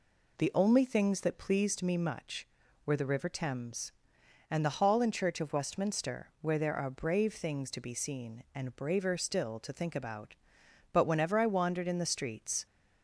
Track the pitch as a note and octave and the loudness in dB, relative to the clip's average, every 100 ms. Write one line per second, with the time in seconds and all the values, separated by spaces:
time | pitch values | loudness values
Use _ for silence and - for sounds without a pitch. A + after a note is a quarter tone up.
0 | _ _ _ - - - G3+ B3 B3+ A3 | _ _ _ -2 2 4 6 6 6 2
1 | G3+ F#3+ F3 - - G3 G3+ - F3+ F3 | 2 2 -2 -4 0 2 2 0 0 0
2 | E3 B2 - - - _ _ _ - C#3+ | -2 -4 -8 -12 -12 _ _ _ -2 0
3 | C3+ C#3 F3 - D#3+ B2+ A#2+ A#2+ - _ | 2 0 -2 -4 -4 -4 -6 -8 -10 _
4 | _ _ _ _ _ D#3 D3+ - G3 A3+ | _ _ _ _ _ 0 0 4 4 6
5 | A#3+ - F#3 - D3+ D3 C#3 - G3+ - | 2 2 -2 -2 -2 -2 -2 -4 -4 -2
6 | - B2 - _ D#3 D#3 D3+ - C#3 C3 | -4 -6 -12 _ 0 2 0 -2 -4 -4
7 | D#3+ F#3+ A3 - E3 C#3+ C3 - B2+ A#2+ | 0 2 0 -2 -4 -4 -4 -8 -8 -6
8 | - C3+ A#2 A2+ - C#3 B2+ - C#3 F#3+ | -6 -6 -8 -12 -12 -8 -8 -6 -2 0
9 | F#3 F3 - F#3+ A#2+ A2+ - C3+ E3+ D3 | 0 -2 0 -2 -2 -4 -8 -4 -4 -4
10 | B2 G#2+ G#2+ - _ _ - - _ F3 | -6 -8 -10 -20 _ _ -20 -20 _ 2
11 | D#3 D#3 D#3+ G#3+ A3+ F#3+ F3 F3 F3+ F3 | 4 4 4 2 2 2 0 0 -2 -2
12 | E3+ - C3 A2 - - - _ _ _ | -2 -2 -4 -6 -6 -6 -6 _ _ _